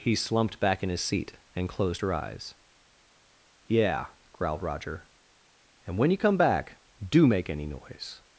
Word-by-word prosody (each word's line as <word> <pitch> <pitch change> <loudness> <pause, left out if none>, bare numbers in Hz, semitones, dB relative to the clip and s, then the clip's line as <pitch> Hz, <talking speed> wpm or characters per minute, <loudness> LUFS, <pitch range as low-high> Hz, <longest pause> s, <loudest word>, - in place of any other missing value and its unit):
He 115 -3 +2
slumped 115 -1 0
back 95 -2 +2
in 95 - -2
his 90 -1 -3
seat - - -2 0.2
and 90 0 -3
closed 90 -2 -2
her - - -1
eyes. - - -7 1.1
"Yeah," 110 -3 +2 0.3
growled - - -4
Roger, - - -7 0.8
"and 90 - -7
when 145 +7 +4
you 190 - +4
come 200 -1 +3
back, 175 - +2 0.3
do 155 - +7
make 95 -8 +2
any 75 -1 -5
noise!" 75 -3 -12
100 Hz, 155 wpm, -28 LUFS, 90-120 Hz, 1.1 s, do